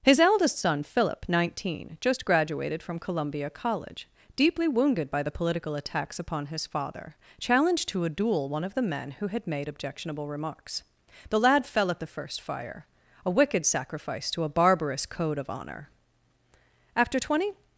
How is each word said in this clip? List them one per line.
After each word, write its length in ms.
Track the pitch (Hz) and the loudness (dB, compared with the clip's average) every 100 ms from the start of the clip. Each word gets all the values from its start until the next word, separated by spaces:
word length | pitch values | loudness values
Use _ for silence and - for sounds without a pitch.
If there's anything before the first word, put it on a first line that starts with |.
His 160 | - 277 | 8 8
eldest 400 | 339 415 330 - | 8 6 4 2
son, 240 | 180 147 | 0 0
Philip, 420 | 147 - 220 - - | -2 0 0 0 0
nineteen, 680 | 170 170 - 190 156 - 160 | 0 0 -4 -6 -6 -10 -2
just 240 | 247 247 | -2 0
graduated 560 | - 170 156 143 143 156 | 2 2 2 -2 -4 -6
from 160 | - 170 | -6 -8
Columbia 540 | - 170 147 143 143 | -4 -2 -2 -4 -6
College, 560 | - 240 196 - - - _ - | -4 -4 -4 -6 -14 -18 _ -12
deeply 320 | - 302 330 330 | 2 2 4 0
wounded 440 | 240 285 208 135 | 2 2 2 -2
by 100 | 147 | -2
the 80 | 143 | -4
political 460 | - 170 165 156 | -2 -2 -2 -4
attacks 420 | 147 - 156 151 - | -8 -4 -6 -6 -10
upon 300 | 170 156 143 | -6 -6 -6
his 180 | 160 | -8
father, 480 | - 156 139 - - - - - | -6 -6 -6 -8 -14 -18 -20 -12
challenged 480 | - 254 330 349 - | 2 4 4 2 -2
to 140 | 185 | -2
a 60 | 170 | -2
duel 400 | 151 220 180 135 | 0 0 0 0
one 140 | 147 | -4
of 100 | 180 | -4
the 80 | 262 | -2
men 340 | 226 143 131 135 | -2 -2 -6 -6
who 80 | 208 | -6
had 180 | 220 | -4
made 220 | - 143 147 | -4 -4 -6
objectionable 600 | 143 139 - 165 147 147 | -8 -10 -8 -8 -8 -6
remarks. 540 | 147 156 - - - _ _ _ - - | -6 -8 -10 -10 -12 _ _ _ -20 -2
The 100 | 220 | 4
lad 280 | 247 285 - | 6 4 2
fell 240 | 220 190 | 0 0
at 80 | 170 | -2
the 80 | 160 | -6
first 340 | - 135 - | -10 -8 -8
fire, 460 | - 135 123 - - _ _ _ | -8 -8 -8 -12 -18 _ _ _
a 80 | 185 | 0
wicked 320 | 180 277 196 | 4 4 4
sacrifice 680 | 151 135 127 151 - 127 - | 0 0 -4 -10 -8 -6 -6
to 120 | - | -4
a 60 | 156 | -2
barbarous 560 | 165 180 180 151 131 | 4 4 4 0 -4
"code 320 | - - 160 147 | -6 -2 -2 -2
of 140 | 139 | -6
honor." 380 | 117 71 58 143 _ _ _ _ _ _ _ _ _ _ | -8 -10 -12 -16 _ _ _ _ _ _ _ _ _ _
After 240 | - 240 262 | -2 0 0
twenty 420 | - 302 403 381 _ | 0 0 0 -4 _